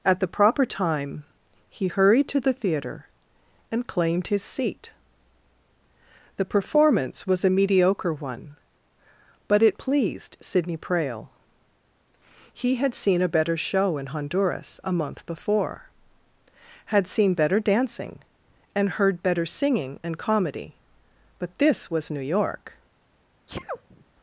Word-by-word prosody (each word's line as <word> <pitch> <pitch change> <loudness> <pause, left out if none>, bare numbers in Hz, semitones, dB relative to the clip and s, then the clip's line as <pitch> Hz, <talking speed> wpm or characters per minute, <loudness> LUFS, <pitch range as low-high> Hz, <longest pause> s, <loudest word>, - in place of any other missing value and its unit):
At 185 -1 +3
the 185 - 0
proper 210 +9 +4
time, 150 - -3 0.4
he 190 - -3
hurried 195 +9 +4
to 280 - +1
the 265 0 +1
theater 170 - -4 0.6
and 240 +2 -3
claimed 175 -1 0
his 205 -1 0
seat. - - -3 1.5
The 195 - 0
performance 205 - +2
was 185 -1 +1
a 190 - +5
mediocre 190 -2 +3
one, 145 0 -9 0.9
but 205 +1 +5
it 225 - +5
pleased 270 -6 -2
Sidney 175 -2 -1
Prale. 155 -10 -3 1.3
He 250 +1 0
had 260 0 -1
seen 185 -3 +4
a 180 - +2
better 165 0 +1
show 190 0 0
in 135 -1 -7
Honduras 155 +6 -3
a 190 - -2
month 160 -5 -4
before, 205 +6 -3 1.0
had 205 -3 +3
seen 200 0 +3
better 175 +4 +2
dancing 230 +3 0 0.5
and 200 -1 +1
heard 195 -3 +1
better 175 -2 0
singing 180 - -1
and 165 -1 -6
comedy, 200 -6 -2 0.6
but 180 0 -9
this 290 - +3
was 160 -2 -1
New 145 -3 -5
York! 170 +10 -3
185 Hz, 125 wpm, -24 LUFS, 165-210 Hz, 1.5 s, a